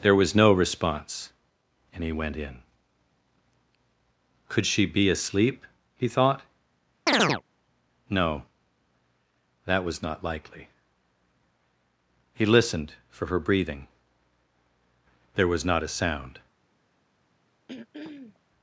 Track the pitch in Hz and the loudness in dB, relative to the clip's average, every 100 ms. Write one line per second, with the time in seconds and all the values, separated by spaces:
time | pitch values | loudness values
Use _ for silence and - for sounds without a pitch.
0 | 104 98 90 104 110 92 87 - 85 73 | 6 6 4 6 6 6 2 0 -4 -4
1 | - - - _ _ _ _ _ _ 92 | -10 -14 -14 _ _ _ _ _ _ -10
2 | 82 80 78 76 71 64 _ _ _ _ | -8 -6 -6 -8 -10 -14 _ _ _ _
3 | _ _ _ _ _ _ _ _ _ _ | _ _ _ _ _ _ _ _ _ _
4 | _ _ _ _ _ - 92 - 92 92 | _ _ _ _ _ -4 -2 0 0 2
5 | 98 82 - 98 120 135 - _ _ _ | 2 0 -2 0 0 -2 -20 _ _ _
6 | 123 - 131 135 - _ _ _ _ _ | -4 2 0 0 -12 _ _ _ _ _
7 | - 269 165 110 _ _ _ _ _ _ | 0 2 2 0 _ _ _ _ _ _
8 | _ 98 85 73 - _ _ _ _ _ | _ 0 0 -2 -10 _ _ _ _ _
9 | _ _ _ _ _ _ - 92 90 80 | _ _ _ _ _ _ -4 -2 -2 -6
10 | 80 78 82 80 - 76 - _ _ _ | -8 -8 -8 -8 -12 -20 -20 _ _ _
11 | _ _ _ _ _ _ _ _ _ _ | _ _ _ _ _ _ _ _ _ _
12 | _ _ _ - 107 117 113 85 71 - | _ _ _ -2 4 4 4 -6 -10 -16
13 | _ - 78 87 78 98 80 71 69 _ | _ -10 -4 -4 0 0 0 -8 -16 _
14 | _ _ _ _ _ _ _ _ _ _ | _ _ _ _ _ _ _ _ _ _
15 | _ _ _ - 90 85 85 82 78 - | _ _ _ 0 0 0 0 -2 -2 -4
16 | 90 73 65 - _ _ _ _ _ _ | -4 -4 -10 -18 _ _ _ _ _ _
17 | _ _ _ _ _ _ - 247 226 294 | _ _ _ _ _ _ -18 -18 -16 -16
18 | 311 285 240 196 _ _ | -16 -16 -20 _ _ _